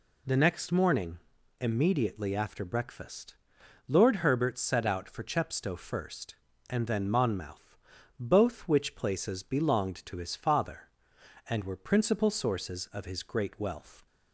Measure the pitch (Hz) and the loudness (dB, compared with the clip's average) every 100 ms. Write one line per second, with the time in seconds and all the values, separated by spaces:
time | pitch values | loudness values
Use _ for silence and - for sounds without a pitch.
0 | _ _ 131 131 160 - - 180 185 135 | _ _ 0 4 4 2 -2 2 4 2
1 | 85 85 _ _ _ _ 120 113 170 170 | -2 -10 _ _ _ _ -2 2 2 2
2 | 107 - 101 101 107 - 92 117 120 - | -2 -2 -4 -2 -4 -6 -4 -4 -6 -12
3 | - - - _ _ _ - - - 147 | -14 -14 -18 _ _ _ -20 -20 0 6
4 | 240 196 160 127 123 - - 127 110 95 | 6 4 2 2 0 -2 -2 0 0 -2
5 | - - 110 170 151 - 104 90 - 104 | -6 -12 -4 -4 -4 -6 -6 -8 -6 -8
6 | 76 - - - _ _ - 123 113 104 | -8 -14 -16 -20 _ _ -6 -4 -2 -2
7 | 98 113 123 98 76 - _ _ _ - | 0 2 2 -2 -8 -16 _ _ _ -20
8 | - - 120 190 240 - - 147 - - | -20 -12 4 6 6 2 2 2 2 -4
9 | 110 95 - 95 - 135 156 113 95 90 | -2 -2 -4 -8 -4 0 2 2 0 -6
10 | - 87 85 - - 147 - 71 - _ | -12 -10 -8 -4 2 2 0 -10 -20 _
11 | _ _ - - - 117 95 92 - 208 | _ _ -20 -20 -6 -4 -4 -10 0 2
12 | 208 220 214 - 123 92 - 90 - 104 | 2 2 0 0 -2 -2 -4 -8 -8 -10
13 | 95 92 - 117 101 - 104 76 - - | -8 -10 -4 -4 -4 -4 -6 -6 -14 -20
14 | _ _ _ | _ _ _